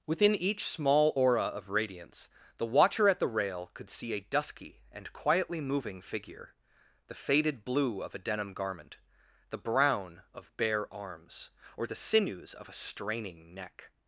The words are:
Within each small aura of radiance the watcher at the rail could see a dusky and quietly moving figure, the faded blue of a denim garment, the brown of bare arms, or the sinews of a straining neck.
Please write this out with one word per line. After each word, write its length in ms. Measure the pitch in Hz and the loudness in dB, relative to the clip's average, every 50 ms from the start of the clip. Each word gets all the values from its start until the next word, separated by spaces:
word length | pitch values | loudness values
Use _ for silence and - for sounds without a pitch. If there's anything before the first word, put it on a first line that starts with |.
| _ | _
Within 300 | - 160 - 208 208 214 | -4 2 4 6 6 6
each 300 | - 170 190 214 - - | 4 0 -2 0 -2 -4
small 480 | - - - 147 139 143 151 151 151 | -6 -4 0 4 6 6 8 6 6
aura 320 | - 135 131 127 123 113 98 | 6 6 6 6 6 4 2
of 240 | 101 - 101 95 95 | 0 -2 -4 -6 0
radiance 600 | 98 104 110 101 92 87 85 - - - - - _ - - - _ | 0 0 0 0 -6 -12 -12 -14 -16 -16 -18 -18 _ -20 -20 -20 _
the 100 | - 117 | -4 -4
watcher 420 | 117 113 139 170 202 - - 214 202 | 2 6 6 6 6 4 4 4 4
at 100 | 180 - | 4 2
the 80 | 165 | -2
rail 440 | 131 110 110 101 98 92 90 90 - _ | 0 0 0 0 0 -2 -4 -8 -8 _
could 140 | - 101 - | -16 -12 -12
see 240 | - - 123 113 | -10 -8 -4 -4
a 80 | 110 104 | -4 -4
dusky 640 | 95 _ - 147 147 - - - - 76 - _ _ - | -4 _ -2 -2 -2 -2 -10 -12 -16 -16 -16 _ _ -16
and 220 | - 107 101 - | -14 -12 -12 -12
quietly 480 | _ - - 143 165 185 185 - 170 165 | _ -2 2 2 2 2 2 -2 -4 -4
moving 400 | 147 135 139 143 - 107 95 92 | -2 0 0 0 -2 -4 -8 -8
figure, 540 | - - - 107 - 90 80 - - - _ _ _ _ _ _ _ _ _ _ _ | -8 -6 -6 -6 -6 -8 -14 -14 -16 -18 _ _ _ _ _ _ _ _ _ _ _
the 80 | _ - | _ -14
faded 500 | - - - 139 147 151 151 143 113 - | -8 0 2 2 4 4 2 -2 -2 -4
blue 380 | 123 127 143 143 123 107 95 | 0 2 2 2 2 0 -2
of 120 | 85 90 - | -6 -6 -8
a 40 | 98 | -6
denim 340 | 90 113 107 107 101 101 | -4 -2 -2 -2 -2 -6
garment, 460 | 92 - 98 95 92 85 76 73 - _ _ _ _ _ _ _ _ _ _ _ | -4 -4 -4 -4 -4 -8 -12 -18 -20 _ _ _ _ _ _ _ _ _ _ _
the 80 | - 104 | -10 -8
brown 640 | _ 117 113 127 143 143 127 104 95 90 85 98 _ _ _ | _ 0 2 4 4 4 2 0 -4 -10 -14 -18 _ _ _
of 220 | 104 95 _ _ | -16 -16 _ _
bare 360 | - 117 110 110 107 104 - | -2 0 0 2 0 -2 -4
arms, 580 | - 101 101 92 87 82 82 - - - - - _ _ - - - | -8 -10 -10 -10 -10 -12 -14 -16 -14 -14 -14 -16 _ _ -20 -18 -6
or 100 | - 120 | -6 -6
the 80 | 117 110 | -4 -4
sinews 580 | - - - - 220 208 135 98 90 - - | -6 -2 2 2 2 2 2 -4 -8 -10 -12
of 160 | - - - - | -12 -14 -14 -12
a 40 | |
straining 840 | - - - - - - 104 104 110 117 110 95 85 82 80 82 87 | -10 -10 -10 -10 -8 -6 -4 -4 -2 -4 -4 -8 -10 -12 -18 -14 -12
neck. 360 | 95 92 90 _ - - - _ _ _ | -12 -12 -12 _ -20 -20 -20 _ _ _